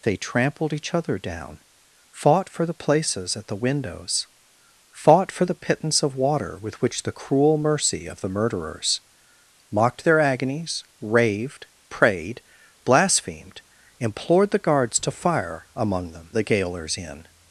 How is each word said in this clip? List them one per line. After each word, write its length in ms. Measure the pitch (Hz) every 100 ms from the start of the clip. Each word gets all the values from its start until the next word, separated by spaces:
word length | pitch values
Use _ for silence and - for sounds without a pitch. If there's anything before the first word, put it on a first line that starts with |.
They 140 | - 101
trampled 560 | - 123 131 - 156
each 200 | 151 -
other 240 | 170 160 101
down, 440 | 98 85 69 78 _ _ _ _ _
fought 400 | - 147 170 190
for 160 | -
the 80 | 165
places 640 | 165 - 151 156 98 90 107
at 100 | -
the 80 |
windows, 720 | 101 123 143 90 82 87 - - _ _ _ _ _ _
fought 400 | - - 165 185
for 140 | -
the 100 | 180
pittance 480 | 165 - 151 160 -
of 120 | 147
water 440 | 131 135 147 87 85
with 200 | 107 -
which 220 | 123 -
the 80 | -
cruel 460 | - - 135 147 156
mercy 500 | 151 147 - 82 82
of 140 | 82
the 80 | 98
murderers 720 | 98 113 98 80 78 - - _ _ _ _ _ _ _
mocked 300 | 104 117 -
their 160 | 170 156
agonies, 640 | 147 127 131 147 165 - - _
raved, 680 | 107 117 117 101 127 - - _ _
prayed, 520 | - 127 92 82 123 _ _ _ _
blasphemed, 760 | - 135 190 - - 78 - - _ _ _ _
implored 520 | 117 - - 175 202
the 80 | 202
guards 400 | - 143 120 -
to 120 | -
fire 560 | - 180 156 85 82 -
among 360 | - 107 92 87
them. 180 | 80 80
The 100 | 113
gaolers 540 | 104 107 90 87 80 -
in 340 | 82 71 80 _ _